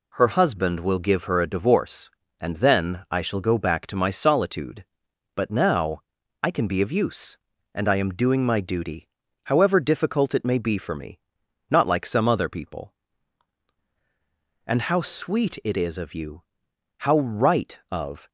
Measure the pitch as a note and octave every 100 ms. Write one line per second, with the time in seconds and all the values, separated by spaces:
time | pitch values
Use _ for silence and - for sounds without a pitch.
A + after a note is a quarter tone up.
0 | _ - A#2+ F#3 F3 G2 F#2 E2+ F2+ F#2+
1 | F#2+ F#2+ - F2+ E2+ F#2 G#2+ G#2+ - -
2 | - _ _ _ E2+ E2 B2+ A2+ E2+ F2+
3 | - F2+ - G2 A2 A2+ F#2+ E2 - G2
4 | F#2+ - D#3 D3 F2+ - C2 G#2 - _
5 | _ _ _ - G2 G#2+ F#3 G#2 D#2 D#2+
6 | _ _ _ _ E3 F3 G#2 F#2+ G2 F3+
7 | F#3 - - - _ _ _ - G#2 G2
8 | G2 F2+ B2 C3+ B2+ A2 F2+ F2+ D#2+ D#2
9 | _ _ _ _ - C#3+ G3 F#3+ C#3+ D#3
10 | D#3 D3 C#3 B2 B2 B2 A2 G2+ - D2+
11 | A#1 - _ _ _ _ _ D#3+ - F2+
12 | - A#2 A2 A2 F2 F2+ D2 - G2 _
13 | _ _ _ _ _ _ _ _ _ _
14 | _ _ _ _ _ _ - A#2+ A#2 F3
15 | - - - G#3+ A3+ - A2 F#2+ F2 E2
16 | D#2+ E2+ D2+ D#2 _ _ _ _ _ _
17 | C#3 D3+ B2+ G#2 C3+ F3 - - _ F2
18 | D2 D2 -